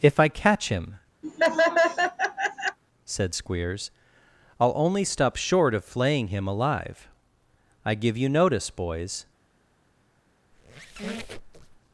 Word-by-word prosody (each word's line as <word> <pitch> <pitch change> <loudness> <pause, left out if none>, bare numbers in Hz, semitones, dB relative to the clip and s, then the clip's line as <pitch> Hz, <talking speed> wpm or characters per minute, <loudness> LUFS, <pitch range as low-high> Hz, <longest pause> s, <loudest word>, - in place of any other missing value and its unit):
'If 145 0 +6
I 155 0 +8
catch 210 +6 +2
him,' 100 -1 -5 2.1
said 95 -4 -3
Squeers, 90 +2 -5 0.7
'I'll 120 +1 +5
only 175 +6 +2
stop 140 -8 +1
short 180 -9 +3
of 105 - -2
flaying 125 -2 0
him 100 0 -5
alive. 100 - -3 0.7
I 105 - 0
give 115 +1 -1
you 135 +3 0
notice, 175 +6 +3
boys. 85 -1 -7
120 Hz, 95 wpm, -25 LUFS, 95-150 Hz, 2.1 s, I